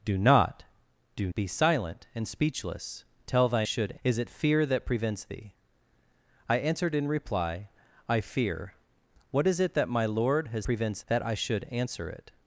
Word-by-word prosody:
Do 105 -2 0
not, 130 +8 +6 0.5
do 95 -3 -3
be 105 - -2
silent 130 - +1
and 115 -2 -4
speechless; 155 0 -3 0.2
tell 125 0 +4
thy 115 -2 +1
should; 110 -1 -1
is 125 -2 +2
it 120 - -3
fear 155 0 +3
that 130 -3 0
prevents 110 -4 -2
thee?" 105 -2 -13 1.0
I 115 - +4
answered 160 +4 0
in 145 -1 +1
reply, 100 - -2 0.4
"I - - +3
fear, - - -3 0.6
what 140 +4 +2
is 185 -2 +4
it 185 -1 +1
that 150 - +2
my 115 -2 +1
lord 125 +7 +1
has 110 -2 -5
prevents 110 -4 -2
that 120 +1 +1
I 115 - -1
should 105 0 -1
answer 125 0 -3
it? - - -14
120 Hz, 170 wpm, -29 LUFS, 110-145 Hz, 1.0 s, not